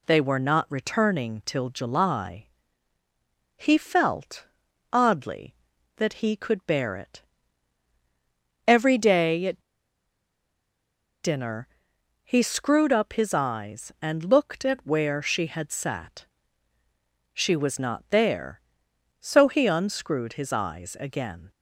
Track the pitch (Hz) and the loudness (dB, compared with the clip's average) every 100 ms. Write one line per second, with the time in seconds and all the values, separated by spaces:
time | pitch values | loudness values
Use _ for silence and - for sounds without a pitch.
0 | - 160 135 131 135 156 - 139 - - | 4 4 4 0 2 0 0 -8 -4 2
1 | 214 175 117 110 - 139 127 - 120 139 | 2 2 -4 -6 -6 -4 -4 -6 -4 0
2 | 185 127 92 92 - _ _ _ _ _ | 0 -2 -6 -12 -20 _ _ _ _ _
3 | _ _ _ _ _ _ - 302 - 359 | _ _ _ _ _ _ 2 2 2 2
4 | 233 95 - - _ _ _ _ _ 247 | 2 -2 -10 -20 _ _ _ _ _ 2
5 | 240 170 - 50 - _ _ _ _ - | 4 2 -4 -12 -14 _ _ _ _ -4
6 | 214 - 220 214 - 208 - 147 120 95 | -4 -2 -4 -4 -4 -4 0 0 0 -8
7 | - - _ _ _ _ _ _ _ _ | -12 -20 _ _ _ _ _ _ _ _
8 | _ _ _ _ _ _ - 240 262 254 | _ _ _ _ _ _ 4 4 6 4
9 | 208 180 165 165 185 175 _ _ _ _ | 6 4 4 0 -2 -6 _ _ _ _
10 | _ _ _ _ _ _ _ _ _ _ | _ _ _ _ _ _ _ _ _ _
11 | _ _ - 139 120 110 120 _ _ _ | _ _ -4 -4 -4 -8 -12 _ _ _
12 | _ _ _ 247 226 - - 294 302 233 | _ _ _ 0 2 -2 2 2 4 2
13 | 214 - 214 160 131 110 104 104 - - | 0 -2 0 0 0 -4 -10 -14 -18 -8
14 | 156 160 175 269 - - 262 269 - 156 | -6 -4 2 2 2 -6 -4 -4 -2 0
15 | 151 143 - - 160 165 151 - 165 98 | 0 -2 -4 -4 -4 -6 -8 -6 -6 -6
16 | 82 - _ _ _ _ _ _ _ _ | -12 -20 _ _ _ _ _ _ _ _
17 | _ _ _ - - 160 143 - 127 110 | _ _ _ -6 -2 0 0 -2 -6 -6
18 | _ 208 220 95 65 - _ _ _ _ | _ 2 2 -2 -8 -16 _ _ _ _
19 | _ _ - 294 277 302 240 165 196 - | _ _ 4 6 6 4 2 2 -2 -6
20 | - 139 117 - 139 117 95 80 90 - | -4 -4 -4 -8 -4 -2 -4 -6 -14 -12
21 | 139 139 120 87 87 _ | -8 -6 -8 -10 -18 _